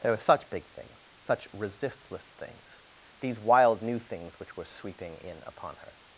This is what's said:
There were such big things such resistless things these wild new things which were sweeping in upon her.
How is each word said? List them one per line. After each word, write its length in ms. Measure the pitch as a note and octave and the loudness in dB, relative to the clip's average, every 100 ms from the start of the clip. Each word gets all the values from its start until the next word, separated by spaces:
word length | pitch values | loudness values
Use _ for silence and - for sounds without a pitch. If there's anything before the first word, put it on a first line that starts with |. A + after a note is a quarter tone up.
There 100 | A#2+ | 2
were 60 | A2 | 2
such 320 | - D3 - | 6 4 4
big 180 | F#2 - | -10 -10
things 440 | - - - - - | -18 -18 -20 -20 -18
such 280 | - A#2 - | -2 -2 -2
resistless 760 | G2+ G2+ G2 C3+ - - F#2 - | -8 -8 -4 -6 -8 -14 -14 -14
things 500 | - D2+ - - - - - - - | -14 -14 -14 -20 -20 -20 -20 -20 -8
these 180 | C3 A2+ | -6 -2
wild 440 | G#2 B2 B2 G#2+ | 6 8 8 6
new 160 | A2+ A#2+ | 0 -4
things 400 | A#2 F#2 E2+ - | -4 -10 -10 -14
which 180 | G2 - | -12 -12
were 80 | |
sweeping 520 | E2+ - G2+ F2 F2 D#2 | -12 -10 -12 -10 -12 -12
in 260 | F#2 E2 | -14 -12
upon 320 | - - D#2 C#2+ | -14 -12 -12 -12
her. 220 | - - - | -18 -20 -20